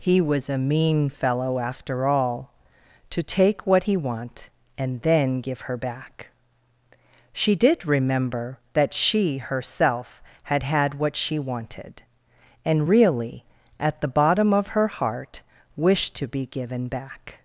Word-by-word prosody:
He 180 0 +4
was 145 -5 0
a 135 - -1
mean 150 +2 +2
fellow, 130 -2 -1
after 130 +2 -4
all, 130 -3 0 0.6
to 170 - -2
take 195 +5 +1
what 185 -1 +5
he 195 +1 0
want 120 -6 -7 0.3
and 130 -3 -4
then 140 -5 +2
give 130 0 -7
her 125 - -5
back. 125 +1 -10 1.0
She 210 - +3
did 250 - +3
remember 130 -3 -1
that 145 -2 +2
she 185 -11 +3
herself 125 -1 -2 0.2
had 145 -1 0
had 145 0 +1
what 150 +1 -2
she 155 -1 -1
wanted, 125 -5 -9 0.6
and 155 -1 +1
really, 170 - +3 0.3
at 155 +1 -2
the 150 - 0
bottom 175 +10 +4
of 200 0 +2
her 215 0 +2
heart, 205 - -5 0.4
wished 180 +4 +3
to 140 - -5
be 135 +1 -5
given 125 0 -6
back. 130 +2 -10
140 Hz, 140 wpm, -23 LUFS, 130-160 Hz, 1.0 s, what